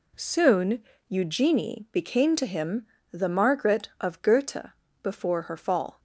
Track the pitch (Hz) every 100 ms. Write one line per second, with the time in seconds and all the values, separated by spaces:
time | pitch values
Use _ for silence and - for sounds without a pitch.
0 | _ - - - 330 190 185 226 _ _
1 | _ 190 175 156 294 277 156 - 208 180
2 | 165 240 302 320 220 175 156 220 - _
3 | _ 170 180 180 226 277 214 196 - _
4 | 180 170 - 247 277 - - _ _ _
5 | 196 - 175 170 165 165 - 180 - -